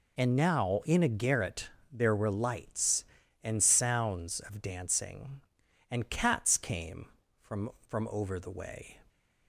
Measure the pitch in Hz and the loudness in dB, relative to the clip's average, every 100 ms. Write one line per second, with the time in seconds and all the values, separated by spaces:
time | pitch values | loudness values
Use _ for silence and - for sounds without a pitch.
0 | _ - 127 127 170 151 95 101 - 175 | _ 0 2 4 4 4 2 0 4 4
1 | 160 107 120 135 92 - - - _ 117 | 4 2 2 2 0 -4 -12 -16 _ 2
2 | 113 107 107 101 120 120 - - - - | 2 4 2 0 -2 -4 -10 -2 0 0
3 | - - _ _ 113 110 101 - 120 120 | -4 -20 _ _ -4 2 4 4 4 0
4 | 113 90 85 - - 101 98 90 90 - | 0 -4 -6 -10 -10 -10 -8 -8 -2 -2
5 | 92 95 135 139 _ _ _ _ _ - | -2 -12 -12 -14 _ _ _ _ _ -6
6 | - - 240 - - - - 87 - - | -4 0 0 0 2 0 0 -6 -6 -12
7 | - _ _ _ _ 104 110 - _ 113 | -16 _ _ _ _ -6 -6 -10 _ -4
8 | 110 104 98 92 90 90 87 - - - | -4 -4 -4 -6 -8 -10 -10 -12 -16 -20
9 | _ _ _ _ | _ _ _ _